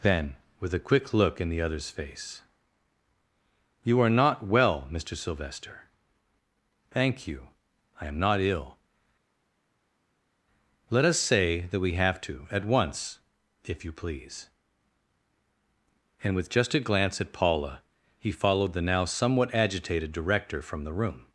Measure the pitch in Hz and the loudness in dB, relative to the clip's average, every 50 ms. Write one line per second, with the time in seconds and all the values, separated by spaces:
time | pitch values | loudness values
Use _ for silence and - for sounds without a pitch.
0 | - 101 92 82 76 71 67 - _ _ _ _ 95 90 90 85 - - 139 135 | 4 4 2 2 0 -4 -8 -14 _ _ _ _ -4 -2 -2 -4 2 2 2 2
1 | - - - 107 101 85 - - 90 85 82 82 82 80 78 76 - - - - | 2 2 4 4 4 4 2 -2 -4 -2 0 0 -2 -2 -2 -4 -8 -8 -10 -10
2 | 73 69 69 - - - - - _ _ _ _ _ _ _ _ _ _ _ _ | -10 -10 -12 -14 -14 -14 -14 -18 _ _ _ _ _ _ _ _ _ _ _ _
3 | _ _ _ _ _ _ _ _ _ _ _ _ _ _ _ _ _ 117 120 127 | _ _ _ _ _ _ _ _ _ _ _ _ _ _ _ _ _ 2 4 6
4 | 120 113 113 120 139 147 127 - 110 95 104 123 127 107 80 71 67 67 78 82 | 6 6 6 6 4 4 2 0 -2 2 4 6 6 6 4 0 -4 -6 -6 -6
5 | - - - - - 90 80 73 73 67 - - - - - - - _ _ _ | -6 -6 -10 -8 -6 -6 -6 -6 -8 -10 -10 -14 -16 -16 -18 -20 -20 _ _ _
6 | _ _ _ _ _ _ _ _ _ _ _ _ _ _ _ _ _ _ - 127 | _ _ _ _ _ _ _ _ _ _ _ _ _ _ _ _ _ _ 0 0
7 | 127 135 120 - - - 73 67 - - _ _ _ _ _ _ _ _ _ - | 0 0 0 -4 -8 -10 -10 -10 -12 -20 _ _ _ _ _ _ _ _ _ -10
8 | - 73 73 78 92 101 104 98 95 98 95 80 71 - - _ _ _ _ _ | -10 -6 -2 0 2 2 4 4 4 2 2 0 -4 -8 -16 _ _ _ _ _
9 | _ _ _ _ _ _ _ _ _ _ _ _ _ _ _ _ _ _ _ _ | _ _ _ _ _ _ _ _ _ _ _ _ _ _ _ _ _ _ _ _
10 | _ _ _ _ _ _ _ _ _ _ _ _ _ _ _ _ _ _ 113 123 | _ _ _ _ _ _ _ _ _ _ _ _ _ _ _ _ _ _ 2 4
11 | 143 175 160 - - - 127 101 92 85 85 85 87 87 - 98 92 92 85 90 | 4 4 2 2 2 2 2 4 4 2 0 -2 -2 -4 -2 0 0 0 2 2
12 | 92 92 92 - - - 69 67 71 - 101 101 98 104 123 131 95 76 - - | 2 2 2 0 -8 -12 -12 -12 -12 -6 -6 -4 0 2 2 2 2 0 -4 -8
13 | - - - _ _ _ _ _ _ _ _ _ _ - 82 - - 85 80 - | -12 -12 -14 _ _ _ _ _ _ _ _ _ _ -8 -8 -8 -8 -12 -12 -8
14 | - 85 76 65 64 - - - - _ _ _ _ _ _ _ _ _ _ _ | -8 -8 -8 -8 -12 -16 -16 -18 -18 _ _ _ _ _ _ _ _ _ _ _
15 | _ _ _ _ _ _ _ _ _ _ _ _ _ _ _ _ _ _ _ _ | _ _ _ _ _ _ _ _ _ _ _ _ _ _ _ _ _ _ _ _
16 | _ _ _ _ - 104 95 92 85 - - 120 123 - - 151 123 - 104 95 | _ _ _ _ -2 0 0 0 -2 0 0 0 2 2 0 -2 0 2 2 2
17 | 98 95 - - 98 - - - 95 87 82 76 71 69 71 - _ _ _ _ | 2 0 -2 -4 -8 -8 -2 2 2 2 2 2 -2 -6 -10 -14 _ _ _ _
18 | _ _ _ _ - 110 87 - - 101 98 98 101 95 87 90 85 87 92 92 | _ _ _ _ -6 -6 -4 0 2 2 4 2 2 0 -2 -2 0 0 2 0
19 | 90 90 - - 120 123 131 127 123 120 117 113 110 98 95 92 - - 87 82 | 0 -2 -2 -2 0 0 2 0 0 0 2 0 0 0 -2 -6 -4 -4 -4 -4
20 | 80 76 78 85 78 90 104 101 - - - 71 71 - - 76 73 76 80 95 | -4 -4 -8 -6 0 0 0 0 0 -6 -10 -10 -8 -8 -10 -8 -8 -8 -4 -4
21 | 113 98 - - - _ | -4 -4 -6 -10 -20 _